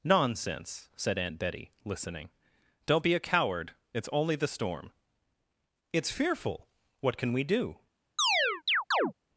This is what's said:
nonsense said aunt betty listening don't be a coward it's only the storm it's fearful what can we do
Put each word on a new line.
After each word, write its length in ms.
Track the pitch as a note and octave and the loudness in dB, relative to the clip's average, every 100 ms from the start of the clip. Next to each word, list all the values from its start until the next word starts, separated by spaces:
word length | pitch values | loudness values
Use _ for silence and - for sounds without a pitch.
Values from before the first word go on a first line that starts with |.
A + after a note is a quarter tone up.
nonsense 840 | D3+ F#3+ C3 A2 G2+ C#2+ - - - | 4 4 4 0 -4 -6 -8 -14 -16
said 240 | - A#2 F#2+ | -4 -2 0
aunt 180 | F2+ D#2+ | -2 -2
betty 360 | F2+ D#2 - _ | -4 -4 -14 _
listening 460 | - F#2 - E2+ D2+ _ _ _ _ _ - | -8 -6 -6 -8 -12 _ _ _ _ _ 2
don't 160 | D#3 | 2
be 100 | E3 | 4
a 60 | E3+ | 0
coward 540 | - F3+ B2 F2 D#2+ - _ | 2 2 2 -2 -6 -12 _
it's 160 | A#2 - | -6 0
only 240 | D3 D#3+ | 0 0
the 120 | D3+ C#3 | 0 -2
storm 460 | - G2+ D#2+ - _ _ _ _ _ _ _ _ _ _ | -2 -4 -4 -10 _ _ _ _ _ _ _ _ _ _
it's 160 | E3 - | -2 -2
fearful 580 | - D#4+ E4 A2+ E2+ _ _ _ _ | 0 0 0 -4 -6 _ _ _ _
what 160 | C3 - | 0 0
can 160 | B2 | 0
we 100 | B2 | 0
do 380 | C#3+ A3 A#2 - _ _ _ - A#5 F#5 B4+ F#4 - - A5 C5+ G4 - _ | 0 0 0 -8 _ _ _ -2 2 4 2 0 0 0 0 0 0 -4 _